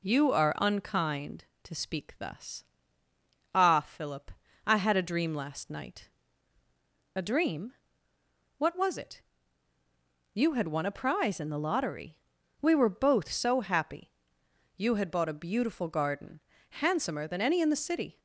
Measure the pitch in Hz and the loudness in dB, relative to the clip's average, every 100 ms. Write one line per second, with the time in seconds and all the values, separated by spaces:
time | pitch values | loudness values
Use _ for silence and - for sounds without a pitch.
0 | 190 254 294 - 151 - 202 202 - 190 | 2 2 4 4 2 2 0 0 -2 -2
1 | 160 143 147 165 _ _ - 160 - 156 | 0 -2 -6 -12 _ _ -12 -10 -6 -6
2 | - - 80 - - - _ _ _ _ | -8 -10 -10 -10 -14 -14 _ _ _ _
3 | _ _ _ _ _ 185 180 156 - - | _ _ _ _ _ 4 6 6 2 -10
4 | 151 139 - - _ _ - 208 196 190 | -8 -8 -12 -20 _ _ 0 2 4 2
5 | 175 170 165 151 139 - - 151 131 - | 2 -2 -2 -2 -6 -10 -10 -10 -10 -16
6 | - _ _ _ _ _ _ _ _ _ | -20 _ _ _ _ _ _ _ _ _
7 | _ 190 180 269 349 156 220 _ _ _ | _ -8 -2 0 0 -4 -8 _ _ _
8 | _ _ _ _ _ _ 311 359 381 202 | _ _ _ _ _ _ -2 0 -2 -2
9 | - - _ _ _ _ _ _ _ _ | -12 -16 _ _ _ _ _ _ _ _
10 | _ _ _ 202 311 262 165 156 185 - | _ _ _ 0 0 2 0 0 -2 -4
11 | 262 381 254 - 151 147 151 220 240 117 | -2 0 -2 -2 -4 -4 -2 -2 -2 -6
12 | 156 - _ _ _ _ 302 311 233 180 | -12 -18 _ _ _ _ 4 6 4 4
13 | 196 208 - - 240 254 180 175 151 151 | 4 4 2 -2 0 0 2 0 0 -12
14 | - _ _ _ _ _ _ - 220 208 | -16 _ _ _ _ _ _ -2 0 2
15 | 185 175 160 151 170 226 233 - 170 156 | 0 0 -2 -4 -4 -2 -2 -2 -4 0
16 | 143 143 - 151 _ _ _ - 311 359 | 0 -2 -8 -18 _ _ _ -2 0 0
17 | - 151 156 180 240 349 311 294 - 339 | -2 -4 -6 -2 0 2 2 0 -2 -6
18 | 180 - | -6 -8